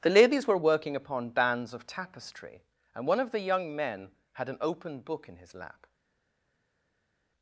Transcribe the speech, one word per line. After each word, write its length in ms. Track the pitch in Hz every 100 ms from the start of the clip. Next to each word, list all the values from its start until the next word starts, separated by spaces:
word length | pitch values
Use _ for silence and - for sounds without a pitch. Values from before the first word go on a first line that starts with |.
The 80 | 165
ladies 380 | 196 247 277 233
were 100 | 190
working 380 | 156 156 156
upon 340 | 139 143 131 120
bands 460 | 120 123 120 117
of 100 | 117
tapestry, 760 | - - 180 - - - 65 - _ _ _
and 120 | 113
one 140 | 131 208
of 120 | 254
the 100 | 220
young 340 | 185 185 170
men 360 | 147 143 98 95 _ _
had 160 | - 127
an 100 | -
open 400 | 151 170 175 135
book 260 | - 156 -
in 80 |
his 180 | 85 90
lap. 340 | 92 85 - _ _ _ _ _ _ _ _ _ _ _ _ _ _ _ _